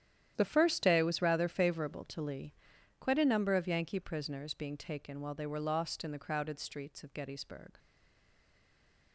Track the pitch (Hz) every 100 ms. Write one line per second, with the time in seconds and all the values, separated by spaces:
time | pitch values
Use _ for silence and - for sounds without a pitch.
0 | _ _ _ - 208 302 330 - 185 170
1 | 165 170 175 165 170 - 175 165 151 160
2 | - - 147 139 151 - - - _ _
3 | - 269 294 214 202 190 175 170 165 190
4 | - 156 147 139 147 - 143 147 - 147
5 | - 143 147 147 151 151 151 156 165 -
6 | 156 147 - 151 147 147 - 147 139 -
7 | 139 - 139 139 - 71 - - _ _
8 | _ _ _ _ _ _ _ _ _ _
9 | _